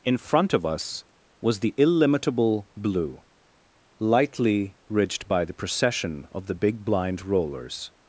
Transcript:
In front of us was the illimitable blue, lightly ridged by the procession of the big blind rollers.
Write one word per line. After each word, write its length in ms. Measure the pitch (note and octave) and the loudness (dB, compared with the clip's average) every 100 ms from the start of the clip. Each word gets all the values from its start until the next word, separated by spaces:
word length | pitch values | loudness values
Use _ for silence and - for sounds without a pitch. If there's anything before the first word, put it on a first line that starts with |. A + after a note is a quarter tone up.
In 140 | - B2+ | 0 -2
front 360 | - D3+ F#3 | 2 2 4
of 120 | A2+ | 0
us 400 | E2 D#2+ - - - _ _ _ | 0 -4 -6 -12 -14 _ _ _
was 180 | A2 G#2 | -2 0
the 160 | A2+ - | -2 2
illimitable 880 | D3+ E3+ C#3+ C#3+ - A#2+ A2+ G#2+ G2+ | 4 4 4 2 0 2 2 2 -4
blue, 460 | - G#2 F#2 D#2 B1+ _ _ _ _ _ _ _ _ | -6 -2 0 -2 -8 _ _ _ _ _ _ _ _
lightly 760 | A2 A#2 C#3+ - A#2 G#2 G2 - _ | 2 4 2 0 2 2 -2 -10 _
ridged 380 | G#2+ G2 - - | 0 0 -2 -2
by 180 | F#2 | 0
the 80 | E2 | 0
procession 720 | - G2 - B2+ - F2+ D2 - | -6 -6 0 0 0 -6 -8 -10
of 160 | F#2+ F#2 | -12 -8
the 80 | |
big 320 | F2 G#2 A2 G#2 | 0 0 0 -2
blind 400 | G2+ F#2 F#2 F#2+ | 0 0 -4 0
rollers. 680 | F#2+ D#2 C2+ B1 - - _ | 0 0 -6 -10 -12 -14 _